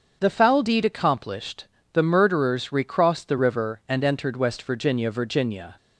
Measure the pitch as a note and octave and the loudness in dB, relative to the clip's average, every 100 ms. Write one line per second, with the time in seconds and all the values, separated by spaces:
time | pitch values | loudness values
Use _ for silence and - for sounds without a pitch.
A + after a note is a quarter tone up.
0 | _ _ F#3+ - A#3 C#4 A3 A3+ G#3+ - | _ _ -2 4 4 4 2 0 0 0
1 | E3 C3+ - G2+ - - - _ _ E3 | 0 0 -6 -10 -12 -18 -20 _ _ 0
2 | D#3+ F3+ G3+ E3+ B2+ B2 - C#3 C3 - | 2 4 2 2 0 -2 -2 -4 -2 2
3 | E3+ E3+ - C3+ B2+ A#2+ A2 A2+ - C3 | 2 2 -4 2 2 0 -6 -8 -4 -2
4 | C#3 C#3 C#3 B2 B2 - - A#2+ D3 B2 | 0 -2 -6 -2 -2 -2 -6 -2 0 0
5 | A2+ A2 A#2+ D3+ B2 G2 F2 - _ | -2 -2 -2 -2 -2 -6 -12 -20 _